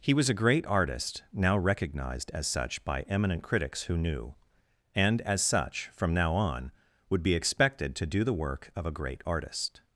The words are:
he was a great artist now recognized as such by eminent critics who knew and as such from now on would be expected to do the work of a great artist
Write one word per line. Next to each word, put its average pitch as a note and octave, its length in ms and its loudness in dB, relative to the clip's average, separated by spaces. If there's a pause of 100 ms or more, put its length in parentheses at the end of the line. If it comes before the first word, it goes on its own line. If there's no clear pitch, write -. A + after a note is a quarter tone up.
he C#3 120 4
was C#3 140 4
a A#2+ 40 4
great A#2 320 4
artist E2 560 0 (100)
now F#2+ 240 4
recognized D2+ 760 -2
as D2+ 140 -4
such - 360 -4
by C2+ 200 -2
eminent G2 400 0
critics E2 400 -2
who F2+ 120 -2
knew D2+ 380 -2 (640)
and G#2 260 2
as G2 220 0
such - 500 -2
from F2 180 0
now E2+ 220 2
on C#2 380 0 (400)
would F#2+ 100 2
be F2 140 4
expected E2 640 0
to E2 100 -2
do F#2+ 160 0
the A#2+ 100 0
work D2+ 420 -4
of E2 120 -4
a E2 40 -2
great C#2+ 360 -6
artist - 540 -6 (140)